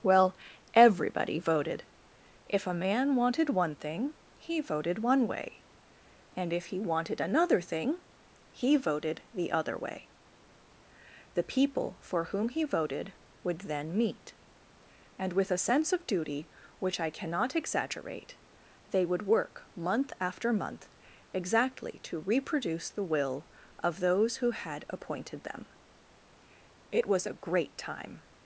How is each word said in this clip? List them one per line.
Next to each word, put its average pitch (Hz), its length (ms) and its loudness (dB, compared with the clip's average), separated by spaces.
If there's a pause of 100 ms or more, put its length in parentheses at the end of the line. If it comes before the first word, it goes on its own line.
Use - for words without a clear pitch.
Well, 190 320 6 (380)
everybody 202 640 6
voted. 156 460 0 (640)
If - 180 0
a 185 80 -2
man 214 420 2
wanted 247 340 2
one 175 260 0
thing 180 400 -6 (180)
he - 260 -4
voted 175 440 -2
one 254 240 4
way, - 360 -8 (720)
and 180 180 -2
if 170 160 -2
he 185 120 -4
wanted 170 420 -2
another 254 400 2
thing 175 380 -4 (500)
he 277 280 2
voted 156 440 -2 (120)
the 175 180 -2
other - 260 -2
way. - 320 -8 (1300)
The 175 80 2
people 262 580 0
for 165 240 -2
whom 208 240 -2
he 320 140 -2
voted 165 500 -2 (300)
would 175 160 -2
then 151 360 -6
meet, 214 380 -2 (840)
and 185 160 -4
with 190 180 2
a 180 60 2
sense 277 360 2
of 349 140 -4
duty 156 420 -2 (300)
which 185 200 -2
I 160 100 0
cannot 175 460 -4
exaggerate - 840 -6 (520)
they 185 160 2
would 180 200 -2
work 202 400 0 (100)
month 202 440 -2
after 190 320 -2
month 151 380 -4 (420)
exactly 220 720 -2
to - 160 -6
reproduce 196 680 -2
the 202 160 -4
will 147 420 -2 (340)
of 170 180 -2
those 190 380 2
who 240 140 0
had 156 380 -8
appointed 151 540 -8
them. - 240 -10 (1200)
It 214 140 2
was 190 220 2
a 131 60 -6
great - 440 -2
time!" - 460 -10 (220)